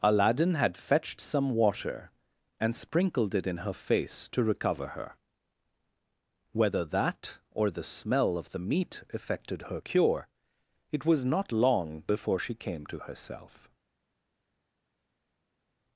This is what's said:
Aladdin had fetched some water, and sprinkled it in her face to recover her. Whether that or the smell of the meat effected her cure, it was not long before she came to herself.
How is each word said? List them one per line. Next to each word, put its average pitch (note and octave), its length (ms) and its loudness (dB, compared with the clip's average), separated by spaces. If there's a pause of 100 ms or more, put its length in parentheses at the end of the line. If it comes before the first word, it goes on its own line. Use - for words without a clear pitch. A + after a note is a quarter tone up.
Aladdin A2+ 520 4
had A#2 220 0
fetched - 440 0
some C#3 300 0
water, G2+ 580 0 (500)
and A2+ 160 0
sprinkled C3+ 600 0
it F#2 100 0
in F2+ 120 -2
her F2+ 160 -4
face - 560 -2
to B2 140 0
recover F#2 440 0
her. - 280 -10 (1400)
Whether G2 320 2
that G#2 520 -2 (140)
or G#2+ 180 0
the E2+ 140 -6
smell A2 520 0
of E2+ 140 -6
the F#2 100 -8
meat A#2+ 440 -4 (100)
effected G2+ 500 -6
her F2 180 -8
cure, F2+ 500 2 (640)
it C#3+ 120 -4
was D3+ 200 4
not D3+ 280 0
long G#2 560 2
before G#2 320 0
she A2+ 200 -4
came D#2 300 -6
to D#2+ 140 -8
herself. - 680 -12 (2250)